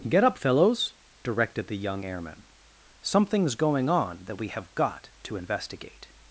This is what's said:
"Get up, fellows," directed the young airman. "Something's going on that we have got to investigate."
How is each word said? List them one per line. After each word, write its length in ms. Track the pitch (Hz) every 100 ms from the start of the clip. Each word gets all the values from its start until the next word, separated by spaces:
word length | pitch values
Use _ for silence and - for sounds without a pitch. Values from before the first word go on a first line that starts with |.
| 113
"Get 140 | 170
up, 160 | 247 -
fellows," 560 | 139 131 196 240 - - - -
directed 440 | 127 110 113 - 98
the 80 | 101
young 300 | 98 98
airman. 400 | 95 90 82 87 - _ - - - -
"Something's 540 | - 196 202 208 165
going 340 | 113 156 143 131
on 380 | 175 98 87 95
that 100 | 101
we 120 | 107
have 260 | 110 92
got 340 | - 131 80 - -
to 140 | - 101
investigate." 760 | 90 101 - 90 - - - - -